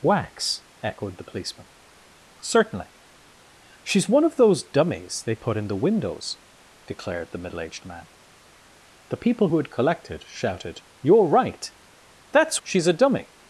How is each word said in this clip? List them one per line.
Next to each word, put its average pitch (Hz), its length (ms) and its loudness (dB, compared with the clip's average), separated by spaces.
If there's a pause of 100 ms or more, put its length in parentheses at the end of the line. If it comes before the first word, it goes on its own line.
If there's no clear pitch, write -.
"Wax!" - 600 0 (180)
echoed 101 380 -6
the - 40 -14
policeman. - 440 -12 (760)
"Certainly. 208 460 0 (960)
She's - 260 0
one 285 140 6
of 330 120 0
those 214 320 4
dummies 120 540 -2
they 113 140 -2
put 110 220 -4
in 107 100 -6
the 101 80 -4
windows," 113 640 -2 (480)
declared 87 440 -8
the - 60 -10
middle 85 220 -10
aged 82 260 -12
man. 85 220 -16 (1000)
The - 120 -6
people 226 280 2
who 160 100 2
had 147 120 -4
collected - 540 -4
shouted: - 600 -8 (180)
"You're 185 260 6
right!" 214 420 0 (640)
"That's!" 311 320 4
"She's 170 240 0
a 180 60 4
dummy!" 247 400 2 (160)